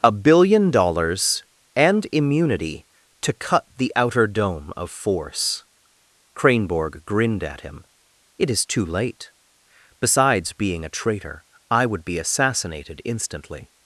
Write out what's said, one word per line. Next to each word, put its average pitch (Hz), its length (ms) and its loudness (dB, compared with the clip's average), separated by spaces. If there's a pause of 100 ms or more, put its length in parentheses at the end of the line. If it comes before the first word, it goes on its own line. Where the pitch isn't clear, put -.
"A 117 80 8
billion 180 600 6
dollars 87 720 0 (320)
and 190 360 2
immunity 143 760 0 (360)
to - 120 -4
cut - 340 -2 (100)
the 127 180 -2
outer 120 320 2
dome 95 480 -2
of 85 160 -8
force." - 760 -6 (680)
Kreynborg 82 720 0
grinned 107 380 0
at 73 180 -10
him. - 240 -16 (520)
"It 160 120 0
is 113 160 -2
too 107 200 -2
late. 95 460 -6 (680)
Besides 120 540 2
being 87 320 -4
a 78 40 -12
traitor, 98 560 -6 (240)
I 120 160 2
would 101 200 -4
be 87 140 -4
assassinated 85 880 -4
instantly. 87 680 -8 (140)